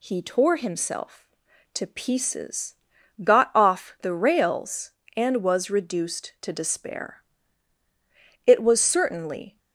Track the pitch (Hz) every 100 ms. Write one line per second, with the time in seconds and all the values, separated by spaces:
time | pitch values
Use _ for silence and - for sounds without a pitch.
0 | - 180 170 - 302 339 233 165 - -
1 | - - _ _ _ _ _ - 185 -
2 | - 254 - - 80 - - _ _ _
3 | _ - 190 220 262 220 202 180 - -
4 | 185 170 226 339 175 - - - - _
5 | _ - 247 254 185 185 180 202 170 175
6 | 170 - - _ - 160 165 - - -
7 | - - _ _ _ _ _ _ _ _
8 | _ _ _ _ - 247 226 233 - 349
9 | 370 170 160 135 - _ _